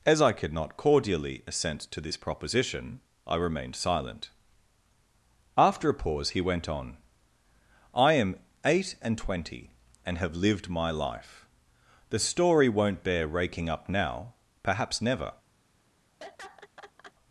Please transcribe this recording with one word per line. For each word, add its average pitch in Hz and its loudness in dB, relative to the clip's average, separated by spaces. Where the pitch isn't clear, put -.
As 156 4
I 135 6
could 87 -4
not 78 -6
cordially 98 2
assent - -6
to 87 -10
this 80 -8
proposition, 80 -4
I - 0
remained 80 -2
silent. 71 -4
After 160 4
a 127 2
pause 73 -4
he 95 -2
went 87 -2
on: 69 -6
"I 143 6
am 101 2
eight 180 2
and 113 -2
twenty, 80 -8
and 90 -4
have 85 -2
lived 98 0
my 82 -2
life. 71 -6
The 113 -2
story 160 4
won't 104 2
bear 87 0
raking 87 -2
up 78 -6
now 87 -4
perhaps 104 -2
never. 104 -2